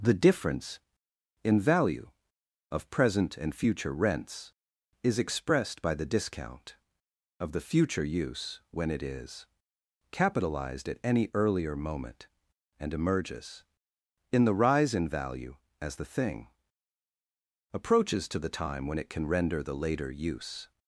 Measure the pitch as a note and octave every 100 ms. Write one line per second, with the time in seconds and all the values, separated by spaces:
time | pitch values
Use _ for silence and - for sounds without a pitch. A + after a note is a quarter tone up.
0 | G#2+ F#2+ F3+ F#3 E2 C2+ - - _ _
1 | _ _ _ _ A2 G#2+ G#2+ F3 A#2 B1
2 | A1 _ _ _ _ _ _ D2+ - -
3 | B2 G2 F2 - D#2 - A#2+ G2+ D#2 C#2
4 | G#2 D2+ - - - _ _ _ _ _
5 | B2 A2+ - - - D3+ A2 - E2+ D#2
6 | D2+ A2 - - A#1+ B1+ - - _ _
7 | _ _ _ _ E2 D#2 - D#3+ D#3+ -
8 | D2+ F2 C#2 B1 - - _ D#2+ D#2+ D2
9 | C#2 C2 B1 - - _ _ _ _ _
10 | _ - F#3+ D3+ F2 D2 C2 C2 - -
11 | A#2+ A#2+ A2 G#2 G#2+ F#2 D#2+ D2 D2+ D2+
12 | A#1+ - - _ _ _ _ _ D2+ D#2
13 | E2+ F#2+ E2 A#1+ - - _ _ _ _
14 | _ _ _ B2+ A#2 G2 A#2+ C#3+ D3 G#2+
15 | D#2+ D2 C2+ B1+ B1+ C2+ _ _ D2+ -
16 | D2 - B2+ A#1 B1 _ _ _ _ _
17 | _ _ _ _ _ _ _ F#2+ - A#3
18 | A3+ G2 - E2+ D#2 - D#2 C#2 C#2 D#2
19 | - - D2+ F2+ F2 D#2 C#2 C#2 D#2+ D#2
20 | C#2 C#2+ E2 C#2+ - - - _